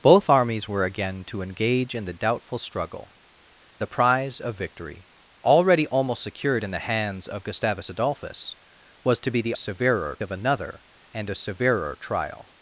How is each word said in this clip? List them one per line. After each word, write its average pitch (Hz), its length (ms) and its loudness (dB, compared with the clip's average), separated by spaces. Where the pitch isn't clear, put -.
Both 180 280 8
armies 117 380 4
were 101 160 0
again 95 420 -4
to 98 180 -6
engage 117 500 0
in 110 120 -6
the 90 80 -6
doubtful 117 440 -4
struggle; - 560 -8
the 104 60 -2
prize 127 520 2
of 117 180 -6
victory, 85 500 -10
already 160 440 6
almost 131 360 0
secured 120 400 -2
in 98 80 -6
the 87 80 -4
hands 107 480 -4
of 104 160 -8
Gustavus 104 460 -2
Adolphus, - 640 -4
was 123 180 4
to 127 100 -2
be 120 100 2
the 113 140 -2
severer 101 640 0
of 98 100 -6
another 104 520 -4
and 104 160 -6
a 98 60 -4
severer 98 640 0
trial. - 500 -6